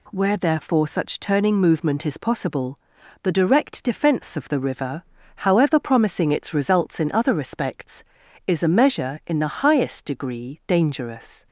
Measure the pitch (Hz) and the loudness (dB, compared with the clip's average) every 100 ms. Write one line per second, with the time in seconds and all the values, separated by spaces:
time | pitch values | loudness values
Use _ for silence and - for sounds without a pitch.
0 | - 185 196 208 170 160 - 160 151 - | -10 -2 0 0 0 0 0 0 2 -2
1 | - - - 196 208 208 180 160 160 143 | -6 -6 -2 0 2 2 4 4 0 -2
2 | 156 - - 240 170 139 127 139 _ _ | -4 -4 -2 -2 -2 -4 -6 -8 _ _
3 | - - 190 185 185 277 - - - - | -20 -6 -2 0 4 2 0 -6 -6 0
4 | 294 262 - 147 - 143 135 131 127 151 | 2 2 -4 -8 -4 -2 -2 -4 -6 -6
5 | _ _ - - 196 196 277 302 - 254 | _ _ -20 -4 2 4 4 2 2 2
6 | 214 - 156 147 - 151 139 185 165 - | 2 0 0 0 -2 -2 2 2 0 -4
7 | 151 214 254 175 135 - 135 - - - | -2 0 0 -2 -4 -6 -6 -6 -18 -20
8 | _ _ _ - - 165 160 190 269 - | _ _ _ -10 -2 0 2 4 4 2
9 | 131 151 - 156 151 - 285 311 143 - | -6 -8 -4 -2 -2 0 2 2 0 -4
10 | - 139 131 120 120 151 - 175 156 139 | -8 -6 -6 -6 -10 -12 0 2 2 -2
11 | 120 113 - - _ | -8 -10 -16 -20 _